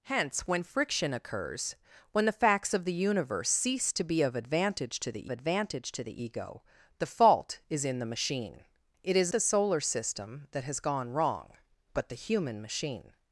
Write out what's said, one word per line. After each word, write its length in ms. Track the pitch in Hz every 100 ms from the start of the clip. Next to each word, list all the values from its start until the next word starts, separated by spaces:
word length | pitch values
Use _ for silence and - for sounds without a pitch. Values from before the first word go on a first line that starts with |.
Hence, 440 | - 262 147 - -
when 160 | 175
friction 500 | 175 269 285 - 151
occurs, 640 | 123 - 104 76 71 - - _ - _
when 140 | 208
the 60 | 214
facts 420 | - 220 202 -
of 120 | 202
the 80 | 175
universe 560 | 175 196 202 131 98 -
cease 420 | - 254 254 -
to 100 | -
be 180 | 170 160
of 140 | 139
advantage 640 | 120 117 156 196 190 127 -
to 100 | 127
the 200 | 110 -
advantage 600 | 123 147 190 214 131 -
to 100 | -
the 200 | 120 -
Ego, 420 | 120 113 95 - _ - - _
the 80 | 160
fault 540 | - 226 135 - - _
is 160 | 151 139
in 140 | 127
the 60 | 117
machine. 600 | 117 - 135 107 - - _ _ _
It 140 | - 185
is 180 | 175
the 80 | 226
solar 400 | - 208 202 165
system 680 | - 120 110 - 104 135 143
that 120 | 143
has 160 | 131 139
gone 300 | 151 139 120
wrong, 460 | 139 156 98 - - _ _ _
but 140 | - -
the 80 | 120
human 440 | - 214 147 107
machine. 540 | 107 - 151 110 - _ _